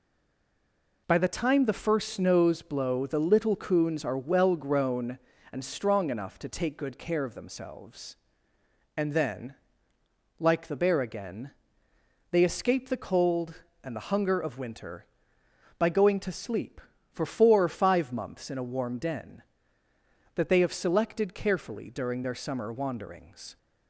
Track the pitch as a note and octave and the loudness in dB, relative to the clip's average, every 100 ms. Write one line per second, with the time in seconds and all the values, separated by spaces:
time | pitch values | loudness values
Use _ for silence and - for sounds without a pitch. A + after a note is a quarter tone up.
0 | _ _ _ _ _ _ _ _ _ _ | _ _ _ _ _ _ _ _ _ _
1 | - E3+ F3+ - A#3+ C#4 A#3 G3+ - G#3+ | 0 2 2 0 2 2 2 0 0 0
2 | - - F#3 F3+ E3+ E3 - C#3 C3 B2+ | 0 -2 4 6 4 2 -4 -2 0 0
3 | C3+ D3+ D#3+ G#3+ A3 G3 - F3+ E3 D#3 | 0 0 4 2 2 -2 2 2 2 -2
4 | C3+ C3+ C3 F3+ F#3 E3+ C#3 C#3+ C3+ B2 | -4 -4 0 2 4 2 0 0 2 -2
5 | A#2+ C3 _ _ - C3+ C3 - G3+ G3+ | -4 -8 _ _ -12 -10 -10 -4 0 2
6 | E3 A2+ F#2+ - C3 - E3 C#3+ C#3 D3 | 0 -4 -6 -10 -12 -4 -6 -4 -10 -10
7 | - D#3+ C3 G2+ F2 - F2 C#2+ G2+ - | -4 -2 -4 -8 -14 -12 -12 -12 -16 -16
8 | - - _ _ _ _ _ _ _ - | -18 -20 _ _ _ _ _ _ _ -6
9 | D3+ D3 C3 G2 A#2+ - _ _ _ _ | -2 0 0 -4 -12 -16 _ _ _ _
10 | _ _ _ _ E3 E3 - C#3 F3 D#3+ | _ _ _ _ 0 0 -4 -2 2 2
11 | A#2+ A2 F#2+ G2 C#3 _ _ _ _ _ | -2 -6 -10 -10 -12 _ _ _ _ _
12 | _ _ _ F3 F3 - - C4 B3+ B3+ | _ _ _ 2 2 2 0 0 -2 -8
13 | - F#3 F3 E3+ E3 - _ _ C3 A2 | 0 2 2 2 -4 -10 _ _ -10 -10
14 | - G3+ F#3+ F#3 - A#2+ B2 A2 E2+ F2 | -2 0 0 0 -2 -6 -10 -8 -12 -12
15 | _ _ _ _ _ _ _ _ F3 F3+ | _ _ _ _ _ _ _ _ 2 6
16 | G3+ G3 F#3 - - A3+ A#2 - - _ | 4 4 -4 -10 -4 -4 -4 -12 -20 _
17 | _ - D#3+ - A3+ G#3+ F3 - F#3+ F3+ | _ -6 -6 6 8 8 4 4 4 4
18 | C3+ A#2+ F#2+ - - C3+ B2 B2+ B2 B2 | 0 -6 -8 -12 -10 -8 -4 -4 -4 -4
19 | E3 C#3+ - G2+ _ _ _ _ _ _ | -4 -6 -10 -20 _ _ _ _ _ _
20 | _ _ _ - D#3 F3+ F3 - F3+ F3+ | _ _ _ -4 2 4 4 0 0 0
21 | A3 - G3+ - G#3+ F#3 - G#2+ A2 B2 | 0 -4 -6 -2 0 0 -4 -12 -10 -6
22 | B2 B2 B2+ A#2+ - B2+ G#2+ A2+ C#3 A#2+ | -4 -4 -6 -6 -6 -6 -6 -6 -6 -6
23 | G2+ E2+ D#2+ - - - _ _ | -10 -14 -18 -20 -20 -20 _ _